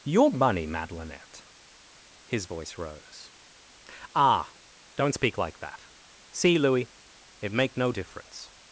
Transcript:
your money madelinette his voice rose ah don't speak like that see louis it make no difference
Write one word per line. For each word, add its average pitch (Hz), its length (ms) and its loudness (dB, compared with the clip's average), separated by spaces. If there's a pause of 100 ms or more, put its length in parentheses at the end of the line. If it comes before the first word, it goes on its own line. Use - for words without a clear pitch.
your 226 280 4
money 123 340 2
madelinette 80 760 -10 (800)
his 107 200 -4
voice 82 320 -10
rose 76 540 -14 (840)
ah 123 380 4 (420)
don't 139 180 0
speak - 240 -2
like 82 220 -4
that - 260 -14 (440)
see 175 280 4
louis 131 300 2 (520)
it 101 120 -6
make 127 240 0
no 123 140 0
difference - 600 -10 (200)